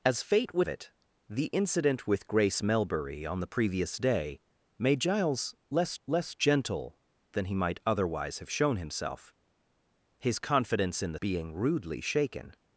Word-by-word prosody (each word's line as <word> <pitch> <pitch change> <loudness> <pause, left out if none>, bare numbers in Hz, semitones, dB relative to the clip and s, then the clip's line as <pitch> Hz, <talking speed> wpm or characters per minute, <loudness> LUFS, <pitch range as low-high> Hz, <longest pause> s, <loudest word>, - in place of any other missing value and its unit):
As 130 -2 +3
fate 215 +4 +3
would 180 0 +3
it, - - -7 0.4
the 135 +8 -1
incident 170 -9 +2
with 100 -1 0
Grace 105 -2 +3
Melbury 100 -9 0
on 90 +4 -3
the 90 - -3
previous 95 -6 0
day 90 - 0 0.4
made 130 +5 +3
Giles 170 - +1 0.2
less 170 +3 +1
less 165 +4 0
gentle 145 -4 +1 0.3
than 100 -2 -1
he 100 - -3
might 90 -2 -1
otherwise 95 -8 0
have - - -14
shown 145 -5 +2
himself, 80 -5 -6 0.9
his 120 -4 +1
confidence 110 - +1
in 90 - -2
the 75 - -7
being 85 -5 -3
rudely 140 - -1
shaken. 145 -3 -1
110 Hz, 150 wpm, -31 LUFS, 95-145 Hz, 0.9 s, As